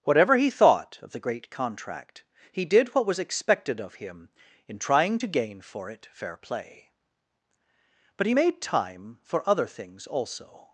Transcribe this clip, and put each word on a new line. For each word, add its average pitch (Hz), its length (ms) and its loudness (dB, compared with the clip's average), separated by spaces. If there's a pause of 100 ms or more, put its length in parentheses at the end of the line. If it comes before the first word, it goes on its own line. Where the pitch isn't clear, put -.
Whatever 180 340 6
he 269 120 2
thought 113 520 4
of - 100 -18
the 123 80 -10
"Great 120 300 -6
Contract," 117 720 -10 (280)
he 185 140 -6
did 220 300 4
what 254 100 2
was 190 140 -2
expected 156 600 -2
of 95 160 -12
him 87 340 -14 (380)
in 107 120 -14
trying 175 400 2
to 226 100 -6
gain 110 340 -4
for 98 280 -12
it 110 240 -18
fair 87 240 -10
play. - 540 -12 (1300)
But 196 100 0
he 240 80 2
made 339 280 2
time 101 640 -6
for - 260 -4
other 170 180 2
things 95 400 -16
also. - 560 -8 (100)